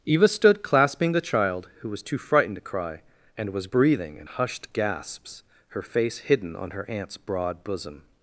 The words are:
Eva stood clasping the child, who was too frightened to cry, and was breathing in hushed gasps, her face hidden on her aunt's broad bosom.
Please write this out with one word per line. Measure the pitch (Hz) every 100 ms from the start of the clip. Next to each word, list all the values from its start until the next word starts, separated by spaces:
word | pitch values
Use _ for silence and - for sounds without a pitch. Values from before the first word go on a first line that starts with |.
Eva | - 160 202
stood | - 214 202
clasping | - 139 139 - 165
the | 170
child, | - 117 98 90 90 -
who | 113
was | 101
too | - 143
frightened | - 147 98
to | 92
cry, | - 98 85 80 _ _ _ -
and | 104
was | 95
breathing | 95 123 147 127 80 73
in |
hushed | 76 - 123 - -
gasps, | - 104 82 - - - - _ _ _
her | -
face | - 117 117 -
hidden | - 139 87 82
on | 90
her | 98 101
aunt's | 107 92 -
broad | - 92 90 87
bosom. | 95 92 82 73 _ _